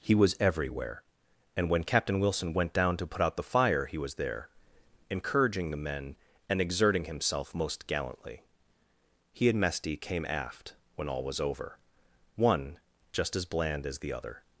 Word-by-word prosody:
He 110 - +5
was 100 -3 +7
everywhere, 90 -6 0 0.5
and 85 -1 0
when 85 -1 +3
Captain 110 -1 +3
Wilson 95 -4 +1
went 85 -2 +1
down 90 -1 +3
to 90 -1 -5
put - - -5
out - - +2
the - - -2
fire - - +4
he 80 - -7
was 70 -2 -5
there, - - -5 0.6
encouraging 95 - +2
the 75 - -4
men 70 -2 -6 0.3
and 100 -1 +2
exerting 90 0 +4
himself 80 -2 -1
most - - -3
gallantly. 70 -4 -5 0.9
He 120 - +3
and 115 -2 +4
Mesty 85 -4 +1
came 85 +1 -4
aft 75 -4 -5 0.2
when - - -5
all 65 - -3
was 70 0 -3
over, 70 -1 -4 0.6
one 70 +1 +3 0.3
just - - -1
as 95 -1 -1
bland 80 -4 -2
as 70 0 -5
the - - -6
other. - - -9
85 Hz, 170 wpm, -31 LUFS, 75-95 Hz, 0.9 s, was